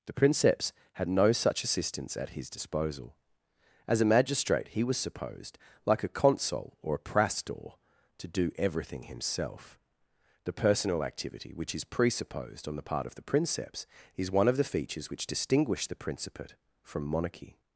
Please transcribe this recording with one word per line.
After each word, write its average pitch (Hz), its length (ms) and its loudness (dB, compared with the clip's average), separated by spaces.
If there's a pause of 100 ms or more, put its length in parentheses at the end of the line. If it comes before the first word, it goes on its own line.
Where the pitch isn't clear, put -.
The - 60 -10
Princeps - 600 4 (200)
had 90 160 -2
no 95 240 6
such - 320 0
assistance - 520 -4
at 67 140 -6
his - 200 -8
disposal 71 680 -6 (680)
As 113 140 2
a 110 60 4
magistrate, 113 640 4
he 113 140 -2
was 123 120 0
supposed, - 640 -10 (260)
like 107 200 4
a 95 100 -6
consul - 680 2
or 76 140 -2
a - 140 -10
prastor, - 640 0 (440)
to 87 100 -10
do 85 280 0
everything 78 480 -2
himself, - 720 -8 (680)
The 90 80 -4
personal 98 500 2
activity, - 480 -8
which 80 240 -6
is 76 80 -6
presupposed - 840 -2
on 76 100 -6
the - 120 -10
part 71 180 -2
of - 100 -12
the - 60 -16
Princeps, - 640 -2 (280)
is 92 160 -4
one 98 160 6
of 127 100 4
the 139 140 0
features 76 400 -4
which - 180 -8
distinguish 117 600 0
the - 80 -8
Principate - 600 -10 (260)
from 73 220 -6
monarchy. 80 520 -4 (200)